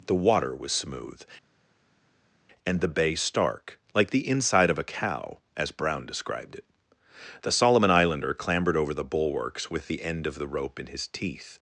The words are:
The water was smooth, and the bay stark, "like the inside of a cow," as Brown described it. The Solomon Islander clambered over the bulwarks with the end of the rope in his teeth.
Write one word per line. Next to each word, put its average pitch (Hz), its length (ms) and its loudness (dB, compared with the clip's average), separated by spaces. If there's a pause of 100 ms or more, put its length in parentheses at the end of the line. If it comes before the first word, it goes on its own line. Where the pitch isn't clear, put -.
The 98 80 2
water 90 400 2
was - 160 -8
smooth, - 520 -8 (1400)
and 90 160 0
the 92 60 2
bay 80 280 0
stark, - 640 -2 (140)
"like 107 160 2
the 135 180 0
inside 110 420 4
of - 80 2
a - 60 -4
cow," 53 560 -6 (160)
as 76 160 -4
Brown 76 340 -4
described - 500 -8
it. - 100 -16 (800)
The - 80 -2
Solomon 120 380 6
Islander 82 440 4
clambered 87 420 0
over 76 180 2
the 71 100 -4
bulwarks 69 680 -2
with 80 180 -4
the 80 160 -6
end 82 240 -4
of 76 120 -4
the 73 100 -6
rope 69 320 -6
in 67 80 -12
his - 180 -10
teeth. - 540 -10 (180)